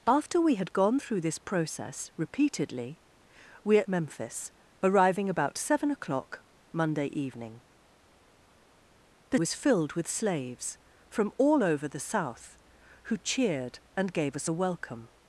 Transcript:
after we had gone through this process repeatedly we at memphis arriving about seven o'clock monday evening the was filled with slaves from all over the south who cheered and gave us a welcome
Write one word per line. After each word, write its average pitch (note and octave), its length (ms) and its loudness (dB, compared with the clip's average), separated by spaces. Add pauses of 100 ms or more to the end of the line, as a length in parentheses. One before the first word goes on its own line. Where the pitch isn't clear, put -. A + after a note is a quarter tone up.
after D4+ 340 4
we D#4+ 140 4
had F#3 180 -4
gone G3+ 240 4
through G#3+ 240 -2
this D#3+ 160 -2
process D3+ 800 -6
repeatedly D3+ 840 -2 (640)
we G#3 140 6
at G#3 100 4
memphis D#3+ 640 -4 (300)
arriving F#3+ 480 4
about E3 280 -2
seven D4 320 0
o'clock - 540 -4 (300)
monday D#3 320 0
evening A#2+ 560 -8 (1700)
the B3+ 100 2
was E3 180 0
filled F#3 400 2
with E3+ 140 -4
slaves C#3 720 -4 (300)
from G#3 280 0
all C#4+ 240 4
over D3+ 260 2
the D3 120 -8
south - 580 -6 (460)
who A3 140 -4
cheered D3 600 -2 (180)
and F#3+ 160 -2
gave D3 240 -2
us D3+ 140 -4
a E3 60 -2
welcome E3 580 -4 (160)